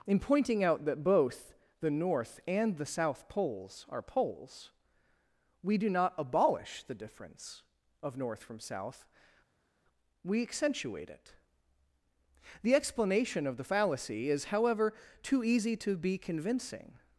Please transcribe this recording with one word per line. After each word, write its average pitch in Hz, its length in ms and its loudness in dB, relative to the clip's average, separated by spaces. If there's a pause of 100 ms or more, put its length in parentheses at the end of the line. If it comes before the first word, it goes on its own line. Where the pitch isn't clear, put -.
In 202 120 4
pointing 247 440 2
out 156 220 2
that 147 180 0
both 156 500 4 (260)
the 156 120 0
north 151 560 0
and 202 300 0
the 147 80 -4
south 156 440 -2
poles 107 640 -4
are 120 120 -6
poles 127 720 -4 (880)
we 208 160 2
do 208 120 2
not 180 280 2
abolish 156 640 0
the - 100 -8
difference - 720 -14 (380)
of 139 140 -6
north 120 260 -4
from 110 180 -14
south; - 460 -8 (1160)
we 208 180 0
accentuate 123 680 -4
it. - 260 -20 (1300)
The 240 100 6
explanation 208 720 2
of 127 120 -2
the 131 60 -8
fallacy 143 680 0
is 143 160 0
however 220 480 2 (280)
too 262 220 0
easy 226 340 2
to 202 200 0
be 185 180 0
convincing. 185 800 -6 (240)